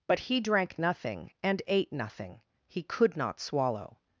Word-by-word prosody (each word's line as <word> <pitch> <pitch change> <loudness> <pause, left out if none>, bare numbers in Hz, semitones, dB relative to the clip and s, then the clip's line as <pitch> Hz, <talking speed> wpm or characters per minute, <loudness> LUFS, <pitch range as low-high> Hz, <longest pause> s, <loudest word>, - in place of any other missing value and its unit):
But - - +5
he 255 0 +1
drank 210 -5 +2
nothing, 170 +2 -2
and 195 +1 +2
ate 195 -3 +2
nothing; 110 -6 -7 0.3
he 180 - -6
could 230 +5 +3
not 145 -4 -3
swallow. 130 -7 -1
175 Hz, 155 wpm, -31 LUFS, 135-195 Hz, 0.3 s, But